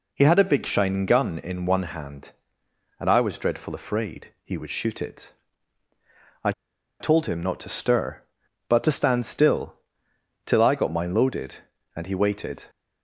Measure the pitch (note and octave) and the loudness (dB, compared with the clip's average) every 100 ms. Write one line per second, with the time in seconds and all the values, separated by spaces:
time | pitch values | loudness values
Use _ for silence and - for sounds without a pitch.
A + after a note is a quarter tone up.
0 | _ - C#3 F3 F3+ C#3 - - F#2+ F#2+ | _ 2 4 6 4 0 0 0 0 0
1 | F#2+ B2 A#2+ D#2+ E2 F2+ F2+ F#2+ F2 E2 | 2 2 2 -6 -8 -4 0 0 0 -8
2 | C#2+ C#2+ - _ _ _ _ _ _ _ | -10 -12 -18 _ _ _ _ _ _ _
3 | F2+ A2 A#2 - F2+ D#2+ - D#2 - G#2+ | 2 2 2 -2 -4 -4 -8 -10 -4 -4
4 | G#2+ - - _ _ F2+ D2+ - A2+ - | -4 -10 -18 _ _ -8 -6 -4 -4 -4
5 | C#2 - - _ _ _ _ _ _ _ | -8 -8 -14 _ _ _ _ _ _ _
6 | _ _ _ _ G2+ - _ _ _ _ | _ _ _ _ -4 -4 _ _ _ _
7 | - D#3+ B2+ E2+ F2+ - - - - A#2+ | 2 2 2 -2 -2 -4 -2 -2 2 0
8 | C2 - _ _ _ _ _ A#2 - - | 0 -10 _ _ _ _ _ 2 4 2
9 | C#3 B2 A#2+ - D3 D#2+ D#2 _ _ _ | 2 2 0 2 2 2 -4 _ _ _
10 | _ _ _ _ - A2+ A#2 C#3+ D#2 E2+ | _ _ _ _ 0 4 4 2 0 0
11 | F2 G2 C3 C#2+ C2+ - _ _ _ - | 0 2 2 0 -8 -14 _ _ _ -10
12 | E2+ F#2+ G2+ G2 D2 C#2+ - _ _ _ | -6 0 0 0 -8 -10 -14 _ _ _